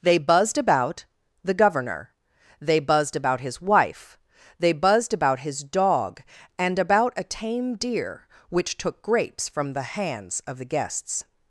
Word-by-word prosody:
They 175 0 +6
buzzed 170 - +4
about 290 - +2 0.4
the 195 +2 0
Governor, 180 - +1 0.5
they 155 +1 +3
buzzed 150 0 +2
about 130 -4 0
his 130 0 -8
wife, 205 +3 +2 0.4
they 170 -1 +4
buzzed 210 +9 +3
about 135 -11 +2
his 145 0 -6
dog 190 +7 +1 0.4
and 180 +1 0
about 205 +6 +4
a - - -4
tame 240 +5 -4
deer, 245 - -5 0.2
which 180 0 -1
took - - -5
grapes 230 +1 -1
from 145 -2 -5
the 140 - -4
hands 120 - -5
of 140 -3 -9
the 130 - -10
guests. 125 - -3
175 Hz, 150 wpm, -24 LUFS, 140-210 Hz, 0.5 s, They